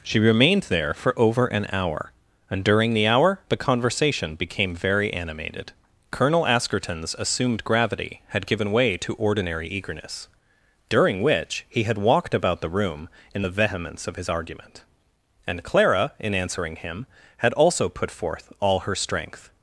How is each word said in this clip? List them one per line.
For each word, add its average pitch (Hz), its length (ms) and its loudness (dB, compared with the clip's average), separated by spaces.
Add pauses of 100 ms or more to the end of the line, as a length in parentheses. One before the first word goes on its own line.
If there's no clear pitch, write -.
She - 160 2
remained 113 440 6
there 80 300 0
for - 240 -2
over 120 300 4
an 104 240 -2
hour, 92 400 -2 (380)
and 98 140 -2
during 110 300 4
the 107 140 2
hour 151 320 4 (100)
the - 80 2
conversation 123 760 0
became 90 400 -2
very 98 380 0
animated. 80 580 -10 (380)
Colonel 156 380 2
Askerton's 95 720 -2
assumed 120 440 -2
gravity 113 640 -2
had 101 180 -4
given 101 240 -2
way 110 260 2
to - 160 -6
ordinary 90 560 -2
eagerness, - 580 -10 (640)
during 117 320 2
which 104 480 -2
he 117 140 0
had 107 140 0
walked 120 360 2
about 92 280 0
the 82 80 -4
room 82 400 -4 (240)
in 101 100 -4
the 95 100 -2
vehemence 95 560 -4
of 85 80 -8
his 90 140 -6
argument; 82 560 -8 (600)
and 87 200 -8
Clara, 143 560 2
in 104 120 -2
answering 90 440 -4
him, 85 280 -8 (340)
had 117 160 2
also 120 340 4
put - 220 -4
forth - 500 -8
all 95 200 2
her 98 140 -4
strength. - 560 -6 (120)